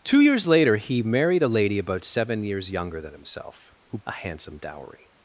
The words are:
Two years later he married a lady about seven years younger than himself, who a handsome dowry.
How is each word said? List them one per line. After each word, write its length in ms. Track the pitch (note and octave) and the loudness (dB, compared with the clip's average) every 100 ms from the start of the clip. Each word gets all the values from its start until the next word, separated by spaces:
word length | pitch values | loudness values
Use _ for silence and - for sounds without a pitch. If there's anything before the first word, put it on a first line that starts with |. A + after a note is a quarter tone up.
Two 180 | - C#4 | 4 4
years 260 | C#4+ C4 E3+ | 6 4 4
later 300 | D#3+ D3 G#2+ | 6 6 4
he 260 | - B2 | 2 -2
married 400 | A2+ B2 E3 F3+ | 2 2 2 2
a 40 | C3+ | 2
lady 300 | A2 G2+ G2+ | 2 2 0
about 260 | F#2 F#2 | -2 -4
seven 400 | - A#2+ A2+ A2 | -2 -4 -2 -2
years 280 | G#2 G2 F#2+ | -2 -4 -4
younger 300 | F#2 F2 E2 | -6 -6 -8
than 120 | D#2 | -12
himself, 640 | C#2+ - - C#2+ - _ _ _ | -14 -14 -12 -14 -18 _ _ _
who 100 | G#2 | -12
a 80 | - | -10
handsome 440 | - F#2+ D#2 - D2+ | -10 -10 -10 -12 -12
dowry. 540 | D2+ D2+ B1+ - _ _ | -14 -14 -16 -20 _ _